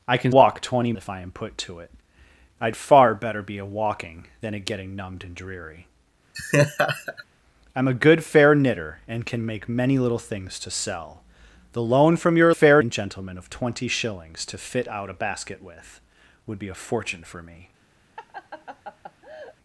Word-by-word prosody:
I 125 0 +3
can 125 +1 -1
walk 135 0 +6
twenty 120 -2 -2
if 110 - -12
I 95 -2 -10
am 90 +1 -15
put 110 +3 -13
to 90 -3 -9
it. 85 - -20 0.7
I'd - - -3
far 130 -6 +6
better 105 -1 -7
be 100 +1 -12
a 100 - -11
walking 100 -5 -6 0.2
than 110 -2 -8
a 105 - -9
getting 95 -2 -9
numbed 95 -1 -13
and 90 -2 -17
dreary. 90 -2 -16 1.9
I'm 130 +1 0
a - - 0
good 155 +5 +5
fair 150 -1 +7
knitter, 110 - -1
and 115 +1 -8
can 120 -2 -6
make 110 -2 -9
many 125 +3 0
little 120 -2 -1
things 100 -5 -11
to - - -11
sell. - - -7 0.5
The 120 - -4
loan 140 +8 +4
from 165 0 +1
your 165 0 +7
fair 150 -2 +7
and 120 -5 +1
gentleman 95 -4 -8
of 90 - -20
twenty 120 0 -7
shillings 90 -10 -5
to - - -11
fit 125 -1 -6
out 100 -2 -9
a - - -15
basket - - -8
with, - - -22 0.5
would 110 -3 -11
be 105 - -11
a 95 - -14
fortune 100 -6 -6
for 85 0 -17
me. 85 +2 -24
110 Hz, 175 wpm, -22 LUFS, 95-125 Hz, 1.9 s, fair